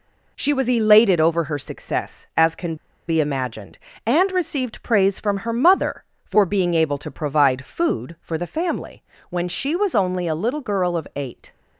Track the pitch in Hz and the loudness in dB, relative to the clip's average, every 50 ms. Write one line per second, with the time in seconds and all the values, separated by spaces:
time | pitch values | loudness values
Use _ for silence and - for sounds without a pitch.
0 | _ _ _ _ _ _ _ - - 285 294 247 254 233 247 233 214 214 214 214 | _ _ _ _ _ _ _ -4 -2 0 0 0 0 0 2 2 6 6 6 6
1 | 240 196 185 156 156 170 160 170 156 135 156 139 - - 147 - - - 151 127 | 8 6 4 4 2 2 2 0 -2 -2 -4 -4 -4 -6 -6 -8 -6 -2 -2 -4
2 | 104 - - - - _ _ - 165 165 - - 180 170 160 156 _ _ _ _ | -2 -4 -8 -8 -8 _ _ 2 2 2 0 -4 -4 -6 -6 -6 _ _ _ _
3 | _ - 165 160 147 147 143 135 127 120 110 110 101 87 82 - - - - - | _ 0 0 2 2 0 0 -2 -4 -4 -6 -10 -12 -12 -16 -20 -20 -20 -20 -6
4 | _ 220 262 320 381 381 370 370 330 - - 269 254 226 - - - - 233 202 | _ 0 2 2 2 2 0 -2 -2 -2 -2 -4 -4 -4 -6 -12 -4 0 2 4
5 | 190 196 190 - - 208 202 196 - 233 226 233 262 339 381 247 139 104 - - | 4 2 0 0 -2 -2 -4 -2 -4 -4 -2 2 4 4 4 4 0 -4 -4 -8
6 | _ _ _ _ _ _ - 208 196 170 202 196 180 175 170 165 160 135 143 139 | _ _ _ _ _ _ 2 2 2 4 2 0 2 2 2 2 2 2 0 -4
7 | - 147 - - 160 143 139 156 143 135 131 127 131 - - - 339 311 170 110 | -4 -10 -6 -4 -4 0 2 4 4 4 2 0 -8 -14 -4 -2 0 0 0 -2
8 | 120 143 170 _ _ - 165 156 175 - - 311 359 359 269 165 104 65 64 - | -4 -10 -12 _ _ -6 -4 -4 -4 -4 -4 -2 -2 -2 -2 -4 -6 -10 -12 -18
9 | _ _ _ - _ _ 175 175 175 175 - - - 277 311 349 415 381 - 214 | _ _ _ -20 _ _ -4 -4 -2 -2 -4 -4 -2 -2 0 0 0 2 2 2
10 | 190 180 185 185 180 170 156 156 190 233 277 302 254 - 202 196 180 180 175 170 | 2 2 0 -2 -2 -2 -2 0 -2 -2 -2 -2 -4 -2 -2 0 0 0 0 -2
11 | 151 - _ 139 139 123 120 _ - - _ _ _ _ _ | -6 -6 _ -6 -6 -6 -8 _ -18 -18 _ _ _ _ _